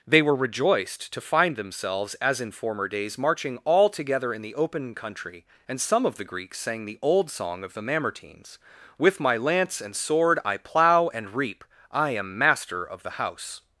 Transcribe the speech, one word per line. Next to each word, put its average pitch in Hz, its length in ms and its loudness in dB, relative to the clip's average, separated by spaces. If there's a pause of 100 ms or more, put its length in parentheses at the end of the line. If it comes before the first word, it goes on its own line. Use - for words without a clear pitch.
They 156 140 8
were 147 140 4
rejoiced 127 760 0
to 123 80 -8
find 165 340 2
themselves, 98 600 -6
as 127 260 -2
in 113 100 -6
former 104 360 -4
days, 104 300 -6
marching 135 420 -2
all 185 300 4
together 135 440 -2
in 110 80 -8
the 107 140 -10
open 143 400 -4
country, 90 500 -10 (220)
and 131 120 -6
some 240 260 2
of 143 120 0
the 101 80 -6
Greeks 92 320 -10
sang 113 280 -6
the 104 160 -10
old 170 280 4
song 90 340 -6
of 92 120 -12
the 107 60 -6
Mamertines: 120 760 -6 (400)
"With 185 220 4
my 127 180 4
lance 170 420 0
and 104 160 -10
sword 165 480 2
I 101 140 0
plough 170 520 4
and 107 260 -8
reap; 123 280 -2 (280)
I 151 200 0
am 98 260 -4
master 131 460 2
of 98 200 -10
the 92 80 -8
house! - 500 -6 (200)